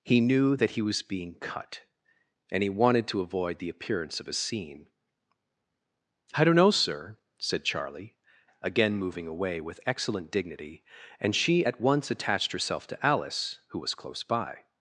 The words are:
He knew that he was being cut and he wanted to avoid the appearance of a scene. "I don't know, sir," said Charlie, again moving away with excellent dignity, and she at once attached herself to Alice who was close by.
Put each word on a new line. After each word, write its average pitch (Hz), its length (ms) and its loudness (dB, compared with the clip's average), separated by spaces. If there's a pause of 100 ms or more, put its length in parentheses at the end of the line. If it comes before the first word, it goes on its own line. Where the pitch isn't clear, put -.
He 120 160 6
knew 131 360 4
that 123 160 2
he 117 100 -2
was 104 200 0
being 87 340 -8
cut - 460 -10 (680)
and 95 120 2
he 101 60 2
wanted 113 380 4
to 101 140 0
avoid 87 380 -2
the 87 100 -4
appearance 82 500 -4
of - 80 -10
a 69 60 -8
scene. 76 560 -6 (1400)
"I 147 100 2
don't 165 120 6
know, 185 160 8
sir," 82 460 -2 (220)
said - 240 -4
Charlie, 71 520 -6 (460)
again 104 360 2
moving 87 300 -4
away 85 340 -4
with 80 240 -10
excellent 101 460 -4
dignity, 80 520 -6 (360)
and 104 160 0
she 170 300 2
at 120 160 0
once 143 300 2
attached - 440 -2
herself - 360 -4
to - 180 -6
Alice - 640 -2
who 90 120 -8
was - 160 -6
close - 280 -12
by. 101 400 -4 (180)